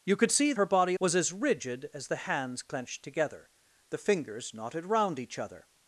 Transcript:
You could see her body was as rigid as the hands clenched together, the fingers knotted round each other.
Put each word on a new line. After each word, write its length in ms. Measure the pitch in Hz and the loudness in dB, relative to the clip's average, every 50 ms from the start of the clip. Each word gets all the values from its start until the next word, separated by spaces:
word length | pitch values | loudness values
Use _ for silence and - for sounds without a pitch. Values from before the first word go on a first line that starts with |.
| _ | _
You 100 | 180 202 | 2 4
could 160 | - 233 226 | 4 4 4
see 220 | - - 285 294 277 | 4 2 4 2 4
her 100 | 202 196 | 2 2
body 320 | 175 196 185 180 180 180 185 | 4 4 4 4 4 2 2
was 160 | 190 180 156 | 2 4 4
as 180 | 180 160 - 170 | 2 2 0 -4
rigid 560 | 202 254 294 214 117 113 127 123 131 143 143 - | -2 0 0 0 0 -2 -6 -6 -6 -8 -12 -10
as 160 | 143 127 - | -12 -4 -4
the 80 | 165 | -4
hands 440 | - - 190 175 143 131 127 123 120 | -4 -2 -2 -2 -2 -2 -4 -6 -10
clenched 420 | - - 156 135 123 - - - - | -8 -6 -6 -6 -6 -8 -12 -14 -14
together, 460 | 147 135 165 156 131 104 82 - _ _ _ _ _ _ _ _ _ | -6 0 0 0 0 -2 -12 -18 _ _ _ _ _ _ _ _ _
the 80 | - | -8
fingers 560 | 143 - - 208 175 135 113 104 117 117 - - | -2 2 2 2 2 2 -4 -8 -8 -10 -10 -10
knotted 320 | 110 110 117 - 165 165 | -8 -8 -6 -6 -8 -2
round 340 | 185 220 220 214 190 160 131 | 2 2 4 4 2 0 -4
each 200 | 123 - - - | -8 -8 -6 -6
other. 300 | 113 95 90 82 - _ _ _ _ | -6 -6 -8 -18 -20 _ _ _ _